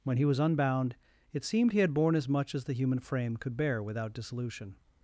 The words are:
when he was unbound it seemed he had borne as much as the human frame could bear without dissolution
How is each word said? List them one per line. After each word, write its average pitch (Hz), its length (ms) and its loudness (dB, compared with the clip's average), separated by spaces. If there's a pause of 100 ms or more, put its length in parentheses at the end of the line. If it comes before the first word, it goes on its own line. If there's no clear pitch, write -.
when 127 140 0
he 139 100 4
was 139 140 2
unbound 135 560 2 (360)
it 147 120 -6
seemed 233 280 2
he 208 80 2
had 170 140 4
borne 160 220 4
as 135 120 0
much 139 280 0
as 131 80 -2
the 139 100 -4
human 127 260 0
frame 120 380 -2
could 120 180 -6
bear 127 280 0
without 110 300 -6
dissolution 117 640 -8 (280)